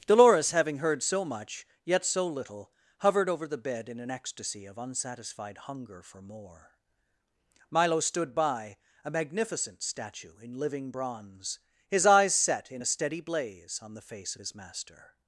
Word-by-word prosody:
Dolores, 220 -8 +9
having 155 -3 +2
heard 150 -3 0
so 190 +1 +1
much, 110 - -9 0.2
yet 180 +2 +2
so 185 0 +2
little, 125 - -9 0.3
hovered 200 -1 +4
over 165 -2 -3
the 150 -1 -5
bed 125 -5 -6
in 120 -1 -11
an 120 +1 -10
ecstasy 110 -5 -7
of 100 +3 -18
unsatisfied 120 -5 -7
hunger 125 -10 -13
for 95 +1 -20
more; 100 -6 -19 0.9
Milo 165 0 +4
stood 165 +2 -1
by, 115 -11 -1 0.3
a 150 - -7
magnificent 160 - -3
statue - - -7
in 120 +3 -14
living 145 -2 -5
bronze, 110 -7 -7 0.3
his 195 0 +4
eyes 200 -2 +9
set - - +3
in 130 -1 -11
a 125 - -10
steady 160 +1 0
blaze 125 - -6
on 110 0 -16
the 110 -3 -17
face - - -8
of - - -21
his - - -9
master. - - -13
135 Hz, 165 wpm, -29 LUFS, 110-165 Hz, 0.9 s, Dolores